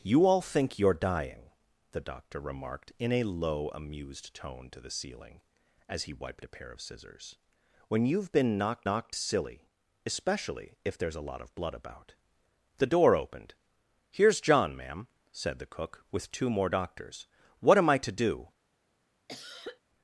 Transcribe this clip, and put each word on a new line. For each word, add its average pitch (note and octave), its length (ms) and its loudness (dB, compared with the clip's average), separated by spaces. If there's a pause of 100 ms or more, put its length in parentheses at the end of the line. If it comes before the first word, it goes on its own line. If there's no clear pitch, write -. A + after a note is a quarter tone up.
'You C3+ 220 6
all F#3 160 6
think - 380 0
you're G2 160 6
dying,' D#2 560 -4 (400)
the E2 100 -4
doctor C#2 380 -10
remarked C#2 580 -10
in A#2+ 140 -2
a B2 120 2
low, E2 460 -2
amused D2 640 -10
tone B1+ 380 -12
to C2 100 -16
the B1+ 80 -16
ceiling, B1 520 -12 (460)
as F2+ 160 -6
he D#2 100 -10
wiped B1+ 300 -12
a - 80 -18
pair B1 200 -14
of A#1+ 100 -16
scissors, - 540 -16 (520)
'when A2+ 200 4
you've F3+ 240 0
been B2 260 4
knocked G#2 320 -2
knocked G#2 340 -2
silly, C#2+ 540 -4 (360)
especially - 800 -6
if G2 140 -4
there's E2 180 -4
a D2+ 120 -8
lot C2 140 -10
of B1+ 140 -18
blood E2 180 -4
about.' - 420 -18 (600)
The C3+ 120 2
door D3 280 6
opened. B1+ 400 -6 (560)
'Here's G3+ 300 4
John, G#2+ 340 4
ma'am,' C2+ 320 -12 (240)
said C2+ 280 -6
the - 60 -10
cook, - 460 -10
'with - 180 -4
two B2+ 200 -2
more G2 200 0
doctors. - 600 -6 (320)
What E3 180 8
am E3 140 4
I C3+ 80 4
to A#2+ 120 -4
do?' F#2+ 380 0 (1500)